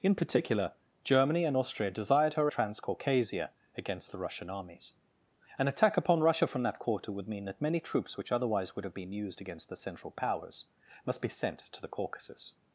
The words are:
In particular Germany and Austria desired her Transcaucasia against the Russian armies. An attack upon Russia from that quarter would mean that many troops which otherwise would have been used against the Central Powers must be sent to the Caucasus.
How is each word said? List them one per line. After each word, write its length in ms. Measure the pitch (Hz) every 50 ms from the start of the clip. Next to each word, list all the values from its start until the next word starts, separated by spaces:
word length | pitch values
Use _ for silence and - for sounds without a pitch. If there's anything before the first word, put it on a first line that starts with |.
In 140 | - 190 196
particular 580 | - 165 - - 123 - - 117 104 95 85 - _ _ _ _ _ _
Germany 420 | - 135 131 135 143 156 170 170
and 100 | 151 135
Austria 360 | 131 127 - - - 107 98
desired 420 | 95 - 104 - 143 147 156 151 -
her 160 | 156 151
Transcaucasia 1000 | 147 - - 113 104 104 - - - 92 - - 139 135 127 117 - - 90 78 - _ _ _ _ _
against 360 | - 95 - 95 95 - -
the 60 | -
Russian 320 | 92 92 87 - - - 87
armies. 440 | 98 98 92 87 85 - - - - _ _ _ _ _ _ _ _ _ _ _ -
An 100 | - 135
attack 300 | 139 - - 220 208 -
upon 240 | 190 - - 170 160
Russia 260 | 156 160 156 - 160
from 160 | 135 - 131 123
that 160 | 113 - -
quarter 320 | - 123 110 95 - -
would 160 | 101 101 95
mean 180 | 110 107 101 101
that 160 | 98 - _
many 180 | 147 151 160 170
troops 380 | - - - 131 - - -
which 140 | - - -
otherwise 440 | 123 120 127 113 107 98 95 - -
would 80 | 101 98
have 100 | 95 -
been 200 | 101 90 92 101
used 280 | 104 104 98 87 -
against 280 | 98 92 87 82 - -
the 60 | 92
Central 360 | 85 - 98 87 - - -
Powers 540 | - - 127 120 101 82 82 - - - - _ _ _ _ _ - - _
must 160 | - 120 -
be 80 | - 110
sent 300 | - - - 107 - - - -
to 100 | - -
the 60 | -
Caucasus. 680 | - - - 98 - - - - - - - - - - _ _ _